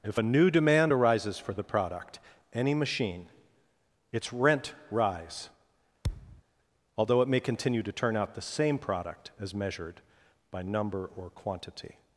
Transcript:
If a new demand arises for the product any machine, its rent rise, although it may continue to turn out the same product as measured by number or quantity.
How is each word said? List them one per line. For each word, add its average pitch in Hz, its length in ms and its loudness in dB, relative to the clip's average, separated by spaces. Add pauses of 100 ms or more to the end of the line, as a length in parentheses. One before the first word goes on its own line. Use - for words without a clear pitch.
If 104 140 -2
a 113 60 2
new 139 260 6
demand 156 440 4
arises 117 480 4
for - 140 -8
the 98 100 -6
product 87 560 -4 (340)
any 135 220 0
machine, 101 540 -4 (800)
its - 200 -6
rent 131 420 2 (180)
rise, 98 580 -2 (1500)
although 123 240 4
it 127 60 2
may 131 120 4
continue 120 440 0
to 98 80 -4
turn 113 240 0
out 101 180 -2
the - 80 -10
same 151 360 0
product 87 640 -6
as 95 140 -10
measured 90 480 -6 (480)
by 92 120 -8
number 98 540 -4
or 92 140 -12
quantity. - 680 -10 (180)